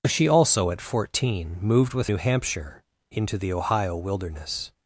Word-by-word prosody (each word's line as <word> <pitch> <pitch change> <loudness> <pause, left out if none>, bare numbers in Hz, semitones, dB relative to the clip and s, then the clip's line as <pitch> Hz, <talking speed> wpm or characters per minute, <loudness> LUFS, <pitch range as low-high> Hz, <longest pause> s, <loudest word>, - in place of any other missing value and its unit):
She 160 -2 +3
also 155 - +6
at 85 - -7
fourteen 90 -9 -3
moved 120 +4 +3
with 130 -1 -2
New 105 - 0
Hampshire, 95 - -2 0.3
into 105 -1 -3
the 95 -1 -4
Ohio 90 -1 -1
wilderness. 85 -6 -6
100 Hz, 150 wpm, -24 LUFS, 85-125 Hz, 0.3 s, also